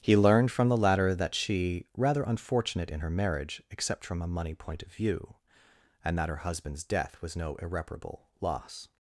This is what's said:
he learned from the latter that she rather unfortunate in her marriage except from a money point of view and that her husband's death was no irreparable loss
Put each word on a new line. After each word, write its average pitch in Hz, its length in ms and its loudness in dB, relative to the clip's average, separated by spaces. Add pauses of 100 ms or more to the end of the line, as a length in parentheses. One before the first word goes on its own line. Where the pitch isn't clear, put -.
he 104 160 6
learned 107 340 8
from 123 160 2
the 123 100 4
latter 95 360 4
that 90 220 -2
she 90 500 -2 (120)
rather 143 260 0
unfortunate 113 680 -2
in 76 100 -6
her 80 100 -4
marriage 82 640 -2
except - 340 -6
from 87 160 -6
a 85 60 -4
money 85 260 -4
point - 300 -10
of - 100 -16
view - 440 -4 (680)
and 85 140 0
that 80 100 -2
her 78 80 -4
husband's 78 460 -8
death - 400 -4
was 82 140 -10
no 80 200 -6
irreparable - 720 -10 (140)
loss - 480 -6 (200)